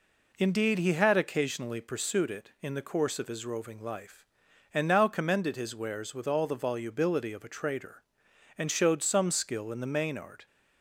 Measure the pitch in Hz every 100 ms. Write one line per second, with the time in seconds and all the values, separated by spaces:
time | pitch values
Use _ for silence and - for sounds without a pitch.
0 | _ _ _ - 190 190 220 208 175 160
1 | 214 196 - 151 139 - 120 117 - 123
2 | - 202 147 101 - _ 143 139 - 170
3 | 143 - 120 113 120 117 113 107 113 104
4 | 101 - _ _ _ _ _ 151 156 190
5 | 214 - 160 196 160 127 113 110 113 107
6 | 107 131 123 147 156 131 127 120 117 113
7 | 170 160 113 107 - - 151 135 - -
8 | _ _ _ _ - - 156 - 170 160
9 | - 196 185 - - 113 107 117 127 147
10 | 156 127 - - - _ _ _